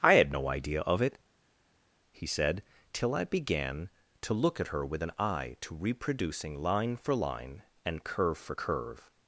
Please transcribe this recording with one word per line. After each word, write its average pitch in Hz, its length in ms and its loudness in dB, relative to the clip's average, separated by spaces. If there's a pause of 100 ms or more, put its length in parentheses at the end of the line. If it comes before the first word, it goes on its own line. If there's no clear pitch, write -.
"I 175 120 8
had 78 180 6
no 67 180 -2
idea 71 340 -2
of 90 180 2
it," 131 180 0 (920)
he - 160 -10
said, 80 380 0 (300)
"till 120 200 0
I 180 120 0
began 82 640 -2 (320)
to - 120 -2
look 143 240 2
at 90 120 -2
her 71 160 -2
with 78 180 -2
an 82 140 -4
eye 76 420 -2
to - 160 -10
reproducing 82 880 -2
line 107 320 0
for 143 180 -2
line 67 500 -4 (200)
and 82 220 -4
curve 85 320 2
for - 180 -8
curve. 60 500 -4 (240)